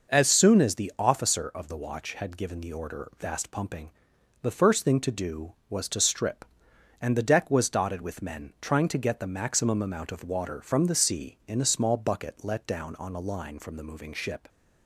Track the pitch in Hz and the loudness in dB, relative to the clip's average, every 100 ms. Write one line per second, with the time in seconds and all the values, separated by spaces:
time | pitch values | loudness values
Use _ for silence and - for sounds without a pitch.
0 | _ 143 135 - 190 226 123 - 98 - | _ 4 6 8 8 8 6 0 -6 2
1 | 107 139 117 - 76 82 76 80 73 73 | 4 4 2 0 -2 -8 -8 -8 -6 -8
2 | - - 98 90 92 85 85 80 80 73 | -8 -8 -8 -6 -6 -6 -6 -8 -8 -10
3 | - _ 87 80 - - 98 85 78 _ | -12 _ -6 -6 -6 -6 -6 -8 -12 _
4 | _ _ _ _ 120 - 190 214 - 135 | _ _ _ _ -6 4 4 6 2 2
5 | 131 101 90 78 82 - _ 98 - 104 | 0 -4 -6 -6 -10 -14 _ -6 -4 0
6 | - - 113 - - _ _ _ _ _ | 0 0 -4 -4 -18 _ _ _ _ _
7 | 120 120 113 156 - 139 117 107 95 92 | 0 0 6 4 6 2 4 0 -2 -4
8 | 87 - 92 76 71 _ - 143 170 139 | -8 -8 -10 -10 -14 _ 0 2 2 0
9 | 120 117 98 92 117 - 117 107 98 85 | 0 -2 -6 -4 -2 0 2 2 -2 -6
10 | 78 95 85 90 82 71 - 131 175 165 | -8 -10 -6 -4 -4 -10 0 2 2 2
11 | - 87 65 _ - 110 135 - 113 117 | 0 0 -8 _ -6 -2 0 0 2 2
12 | 110 98 - - 104 110 - 85 80 85 | 0 -2 -6 -8 -6 -6 -4 -6 -6 -10
13 | 90 87 95 98 76 73 - 80 78 78 | -10 -6 -6 -6 -8 -10 -12 -12 -12 -12
14 | 78 76 - 71 - _ _ _ | -12 -8 -6 -8 -14 _ _ _